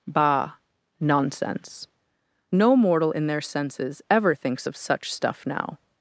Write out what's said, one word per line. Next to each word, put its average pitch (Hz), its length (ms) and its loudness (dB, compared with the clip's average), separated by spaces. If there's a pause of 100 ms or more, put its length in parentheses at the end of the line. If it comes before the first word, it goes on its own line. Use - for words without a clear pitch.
Bah 147 460 2 (460)
nonsense 143 880 -2 (640)
no 220 240 4
mortal 170 360 4
in 151 180 -2
their 151 140 -2
senses 143 680 -6
ever 202 240 4
thinks 131 320 -6
of 143 140 -6
such - 340 -4
stuff - 360 -4
now." - 320 -6 (220)